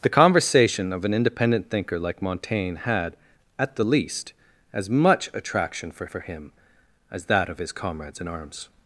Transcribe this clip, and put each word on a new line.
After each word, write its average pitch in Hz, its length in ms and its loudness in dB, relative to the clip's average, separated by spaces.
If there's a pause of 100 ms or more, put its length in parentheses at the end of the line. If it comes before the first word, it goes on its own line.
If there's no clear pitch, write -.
The 127 80 2
conversation 139 800 6
of 92 140 -4
an 104 80 2
independent 117 560 2
thinker 95 300 -2
like 85 240 -4
Montaigne 92 540 -4
had, 90 380 -2 (440)
at 135 160 -2
the 117 80 0
least, 110 500 0 (400)
as 98 180 -6
much 156 440 4
attraction 87 580 -4
for - 140 -10
for 92 140 -10
him 78 340 -12 (580)
as 87 160 -10
that 98 220 2
of 78 100 -10
his 87 140 -6
comrades 78 480 -8
in 85 80 -6
arms. 82 400 -12 (180)